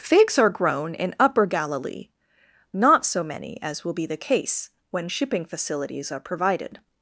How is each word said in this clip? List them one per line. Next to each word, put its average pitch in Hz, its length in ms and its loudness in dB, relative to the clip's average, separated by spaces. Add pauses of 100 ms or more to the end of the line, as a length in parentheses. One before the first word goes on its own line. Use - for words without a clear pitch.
Figs 427 380 6
are 220 100 6
grown 160 460 0
in 180 240 -4
upper 269 260 4
Galilee, 151 640 -4 (680)
not 254 280 6
so 175 200 -2
many 147 360 -10
as 151 240 -8
will 170 80 -2
be 165 140 -4
the 156 100 -4
case - 540 -2 (220)
when 175 160 -4
shipping 180 400 -4
facilities 143 680 -6
are 135 80 -6
provided. 180 580 -4 (220)